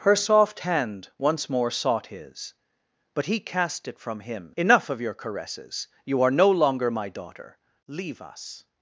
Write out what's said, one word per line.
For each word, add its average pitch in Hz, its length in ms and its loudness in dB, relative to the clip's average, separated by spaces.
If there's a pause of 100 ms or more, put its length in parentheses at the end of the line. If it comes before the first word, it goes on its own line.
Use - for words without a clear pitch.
Her 202 140 6
soft 214 460 4
hand 120 480 -2 (100)
once 147 280 0
more 123 220 0
sought 117 380 -2
his; 78 480 -14 (580)
but 143 140 -2
he 214 120 -2
cast - 480 -4
it 123 120 -12
from 110 220 -8
him, 98 360 -10
"Enough 190 320 2
of 120 120 -4
your 113 120 -4
caresses! - 760 -10 (160)
You 135 200 2
are 127 80 6
no 170 180 6
longer 139 400 2
my 110 200 -4
daughter! - 500 -14 (280)
Leave 151 360 -10
us!" - 420 -16 (160)